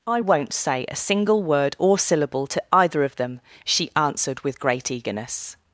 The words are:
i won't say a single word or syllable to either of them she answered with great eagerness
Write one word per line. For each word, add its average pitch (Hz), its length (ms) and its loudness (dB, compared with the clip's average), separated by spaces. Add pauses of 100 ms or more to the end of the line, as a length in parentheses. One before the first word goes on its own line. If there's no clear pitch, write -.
i 233 120 0
won't 185 360 2
say 131 340 -4
a - 80 -10
single 208 480 2
word 143 340 2
or 190 200 4
syllable 143 500 0
to - 240 -4
either 165 320 4
of 135 120 -2
them 123 240 -6 (240)
she - 320 -2
answered 147 440 -2
with 139 200 -6
great 131 300 -2
eagerness 113 680 -8 (180)